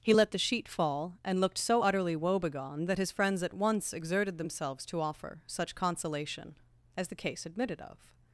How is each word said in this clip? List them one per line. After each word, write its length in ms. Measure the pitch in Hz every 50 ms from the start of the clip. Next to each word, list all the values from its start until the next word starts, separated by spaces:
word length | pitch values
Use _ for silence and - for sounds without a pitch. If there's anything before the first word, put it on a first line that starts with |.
| -
He 120 | 226 214
let 180 | 220 214 214
the 60 | -
sheet 280 | 185 - - 247 233 -
fall, 520 | - - - 170 151 139 143 160 180 175 - -
and 160 | 196 185 185
looked 160 | 190 180 -
so 240 | - - - 233 240
utterly 380 | 226 196 190 196 185 170 165
woebegone 720 | 156 160 180 190 196 170 165 143 139 135 135 143 147 165
that 120 | 175 190 190
his 140 | 190 180
friends 320 | - - 202 196 196 180 180
at 80 | -
once 400 | - 185 202 220 220 208 - -
exerted 460 | - 165 160 160 180 196 208 196 180 160
themselves 460 | 165 165 - - 160 135 135 131 -
to 140 | - - 165
offer 400 | 156 151 156 - - - - 160 _
such 300 | - - - 170 - -
consolation 800 | - 190 180 170 - - 165 151 147 147 - - - - - 151 - - _ _ _ _ _ _
as 120 | - 185 -
the 60 | -
case 320 | - - 160 - - -
admitted 340 | 165 165 208 254 220 165 -
of. 340 | - - - - - - - _ - _